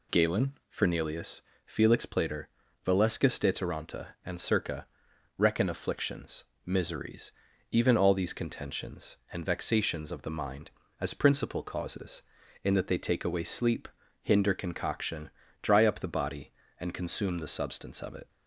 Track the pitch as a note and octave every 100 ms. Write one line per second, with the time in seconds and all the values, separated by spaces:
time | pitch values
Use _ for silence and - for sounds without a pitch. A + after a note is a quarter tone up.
0 | _ F2+ E2 F#2 C#3 - _ - F#2+ E2
1 | D#2 D#2+ - - _ _ _ - A2 A2+
2 | - - E2 D2+ - _ _ _ - F#2+
3 | A2+ - C3+ - G2+ - F2 D#2 D2+ -
4 | - - - F2 - G#2 - C2+ - _
5 | _ _ _ - G#2 - F#2+ E2+ - E2+
6 | - A1 - - - _ - F#2+ E2 D#2
7 | - - - _ _ _ _ A#2 A#2+ A2
8 | G2 F#2+ F2+ - D#2+ - C#2+ - A#1 A#1
9 | - - _ F2 D#2+ F2 - A2 - D#2+
10 | D2+ D2 D#2+ D#2+ C#2 C#2 C#2+ _ _ _
11 | G2 - C#3+ C#3 - D#2+ - D#2+ D#2+ -
12 | - - _ _ - - G2+ G2 F2+ F2+
13 | - F2 F2+ E2+ E2+ - A#2+ A#2 - _
14 | _ _ - G2+ G2+ F#2+ F2+ E2+ D#2+ D2+
15 | - D#2 D2+ _ _ _ - G#2 A2 -
16 | F2+ D#2+ C#2+ D2 D2+ _ _ _ F2 -
17 | F2 - G2 F2 D#2 - C#2+ - C2 -
18 | - - - _